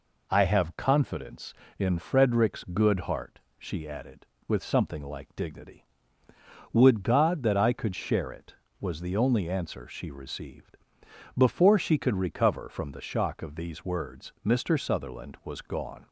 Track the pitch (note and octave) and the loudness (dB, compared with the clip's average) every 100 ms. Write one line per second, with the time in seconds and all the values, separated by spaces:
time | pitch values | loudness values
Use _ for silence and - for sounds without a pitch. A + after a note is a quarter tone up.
0 | _ _ _ G2 F#2 G2+ E2+ - - D3 | _ _ _ 2 4 4 2 -2 2 2
1 | C3 D2+ B1+ A#1+ - - - - F#2+ E2+ | 2 -4 -8 -14 -18 -18 -20 -4 0 0
2 | - C3 C3+ A#2 A2 - - F2+ G#2+ G2 | 2 4 4 4 2 0 -6 2 4 4
3 | F2 C#2+ B1 _ _ _ - F2+ D2+ C#2+ | 0 -4 -6 _ _ _ -8 -6 -6 -10
4 | - C2 _ _ - G#2 - C3+ G#2+ D#2 | -10 -18 _ _ -2 -2 2 0 0 -4
5 | C#2+ C#2 - - E2+ C#2 - - _ _ | -6 -10 -10 -8 -8 -8 -18 -20 _ _
6 | _ _ _ _ - - - A2+ C3 A#2 | _ _ _ _ -20 -20 -2 6 6 6
7 | F#2+ B2+ D#3+ F3 A#2 G2 A2+ B2 A2 F#2 | 2 4 2 2 0 2 2 0 -4 -6
8 | - G#2+ C2+ A1 - _ _ _ F#2+ D#2+ | -2 -2 -2 -10 -18 _ _ _ -6 -4
9 | F2+ G2 C3 A#2 E2+ F#2 E2+ - B1 - | -2 0 2 2 0 -2 -4 -10 -14 -12
10 | E2 C#2 C2+ - C#2+ D2+ _ _ _ _ | -10 -10 -12 -10 -12 -14 _ _ _ _
11 | - - - - B2+ - F#3 G#3 - D#3 | -20 -20 -10 2 2 6 4 4 2 0
12 | - F#2+ F2+ - A2+ C#2+ A1+ - D#2 C2 | 2 0 -2 2 2 2 -10 -8 -8 -8
13 | - A#2+ F2+ - D#2 D#2 E2+ D#2+ F2+ F2+ | -6 -2 -2 -4 -10 -8 -8 -8 -6 -6
14 | C2+ C2 - _ G#2 B2 - D#3 - F#2+ | -6 -12 -20 _ -2 0 0 -2 0 -2
15 | C2+ A#1+ C2+ - - C#2+ - D#2+ B1 G1+ | -4 -10 -12 -12 -12 -12 -6 -6 -6 -12
16 | - | -20